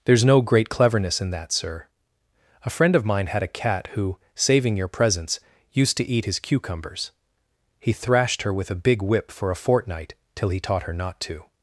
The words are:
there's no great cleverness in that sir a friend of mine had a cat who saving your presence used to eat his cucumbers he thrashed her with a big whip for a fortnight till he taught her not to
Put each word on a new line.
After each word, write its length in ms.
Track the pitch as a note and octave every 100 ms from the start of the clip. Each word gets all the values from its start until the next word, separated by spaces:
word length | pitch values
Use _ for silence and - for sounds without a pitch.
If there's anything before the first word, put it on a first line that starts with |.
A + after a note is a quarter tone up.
there's 200 | - B2
no 160 | B2 C3+
great 300 | A#2 A2+ A2
cleverness 520 | - B2 A2+ F#2 -
in 100 | F#2+
that 200 | F2 E2
sir 360 | - E2 E2 - _ _ _ _ _ _ _
a 40 | A#2+
friend 260 | - E3+
of 100 | F3
mine 220 | G#2+ G2+ G2
had 160 | G#2
a 40 | F#2+
cat 420 | - A#2+ F#2+ -
who 240 | G#2+ G2 F#2 _
saving 420 | - - C3+ B2 G2+
your 100 | F#2
presence 520 | - A#2 F2+ D#2+ - _ _ _
used 240 | C3 C3+ -
to 80 |
eat 200 | B2 A#2
his 140 | G#2 F#2
cucumbers 720 | - C3+ - E2 E2 - - _ _ _ _ _ _ _
he 140 | -
thrashed 500 | G#2+ A#2 B2 B2 -
her 100 | G#2
with 180 | G2 F#2+
a 40 |
big 280 | F2+ B2+ A#2
whip 280 | G2 G#2+ -
for 200 | - G2
a 40 |
fortnight 600 | F2 - B2 - E2 D#2+ - _
till 140 | - G#2
he 120 | F#2
taught 220 | - F#2+
her 100 | -
not 260 | F2 F#2 -
to 240 | - E2+ - _